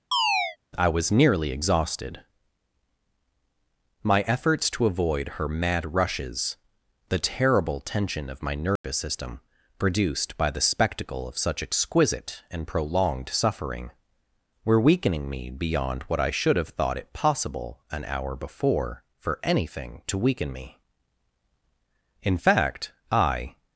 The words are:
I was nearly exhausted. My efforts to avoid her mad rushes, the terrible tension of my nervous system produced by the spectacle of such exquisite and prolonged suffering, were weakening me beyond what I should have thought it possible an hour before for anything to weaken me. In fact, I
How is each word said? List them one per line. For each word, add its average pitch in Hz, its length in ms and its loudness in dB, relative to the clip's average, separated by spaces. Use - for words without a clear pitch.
I 90 120 2
was 82 240 0
nearly 101 400 4
exhausted. 80 680 -2
My 101 240 4
efforts - 460 0
to 120 140 2
avoid 82 440 0
her 76 180 -4
mad 82 460 -2
rushes, 76 640 -2
the 92 100 0
terrible 90 640 2
tension 85 480 -2
of 65 140 -8
my 71 120 -2
nervous 76 440 -2
system 65 420 -6
produced 92 580 0
by 78 140 2
the 69 100 -6
spectacle - 680 -2
of - 100 -10
such - 240 -2
exquisite - 880 0
and 82 160 -6
prolonged 78 640 -2
suffering, 62 600 -2
were 113 160 6
weakening 101 480 4
me 64 220 -6
beyond 67 540 -2
what 78 160 -2
I 69 100 2
should 147 260 2
have 82 140 -2
thought 65 280 -2
it - 140 -12
possible 67 680 -2
an 76 140 -6
hour 67 280 -4
before 71 680 -2
for - 260 -4
anything 76 600 -2
to 98 120 -2
weaken 104 340 0
me. 65 280 -14
In 95 160 2
fact, 87 560 2
I 67 460 2